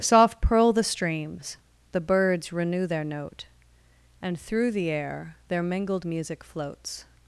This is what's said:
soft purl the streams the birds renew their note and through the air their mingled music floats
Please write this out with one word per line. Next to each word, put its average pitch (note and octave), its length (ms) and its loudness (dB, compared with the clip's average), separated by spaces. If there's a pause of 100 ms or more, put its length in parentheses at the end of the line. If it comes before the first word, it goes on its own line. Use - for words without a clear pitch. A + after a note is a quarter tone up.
soft A3+ 400 6
purl A3+ 320 6
the G#3+ 100 2
streams D#3+ 760 -6 (340)
the F3+ 80 0
birds F3+ 540 2
renew F3 320 -2
their D#3+ 180 -2
note D3 440 -10 (720)
and F3+ 180 -6
through A#3 320 0
the F3+ 180 -2
air D3+ 460 -6 (140)
their F3 120 0
mingled F#3 440 -2
music E3 400 -6
floats - 600 -12 (240)